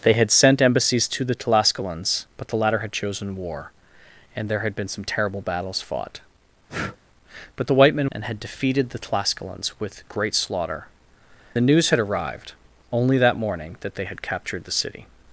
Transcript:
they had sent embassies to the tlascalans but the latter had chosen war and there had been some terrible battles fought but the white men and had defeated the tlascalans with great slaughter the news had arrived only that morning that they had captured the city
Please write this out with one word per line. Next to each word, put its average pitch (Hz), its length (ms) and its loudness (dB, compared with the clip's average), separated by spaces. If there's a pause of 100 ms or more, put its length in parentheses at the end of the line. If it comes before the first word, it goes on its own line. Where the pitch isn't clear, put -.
they 113 100 -6
had 110 180 2
sent 135 320 6
embassies 123 460 2
to - 140 -4
the 123 120 -2
tlascalans 98 880 0 (120)
but - 100 -12
the - 80 -4
latter 110 240 2
had 107 120 -6
chosen 101 440 -4
war 82 360 -8 (640)
and 110 140 -4
there 107 120 0
had 107 140 -2
been 101 120 -4
some - 160 -8
terrible 101 380 -2
battles 92 460 -4
fought - 320 -6 (1400)
but 127 80 -2
the - 80 2
white 135 220 8
men 139 160 0
and 110 120 -8
had 107 160 -6
defeated 131 500 0
the 110 80 -10
tlascalans - 840 -4
with - 280 -8
great 107 260 -2
slaughter 85 540 -2 (680)
the 120 60 4
news 147 260 6
had 147 120 4
arrived 90 520 -4 (400)
only 123 260 4
that 123 200 6
morning 90 420 -4
that - 160 -8
they 98 80 -4
had 90 180 -10
captured - 440 -6
the - 60 -10
city - 360 -4 (240)